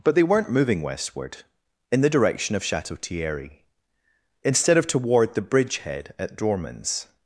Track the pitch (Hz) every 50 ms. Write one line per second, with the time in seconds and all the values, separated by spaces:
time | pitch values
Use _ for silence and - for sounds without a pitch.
0 | _ 156 151 175 170 165 202 220 214 - 117 135 143 123 104 85 76 67 67 -
1 | - - _ 69 65 65 - - - _ _ _ _ _ _ _ _ _ 120 131
2 | 135 151 151 139 110 90 - - - - 107 95 - - - 80 - - 82 -
3 | - - 90 85 80 78 76 71 67 69 73 _ _ _ _ _ _ _ _ _
4 | _ _ _ _ _ _ _ _ _ 135 131 - - - 170 165 160 - - 135
5 | 123 117 123 120 113 110 - 113 98 - 131 135 127 117 - - - 76 69 69
6 | - - - - 95 - - - 107 110 104 92 80 62 60 53 53 - - -
7 | - _ _ _ _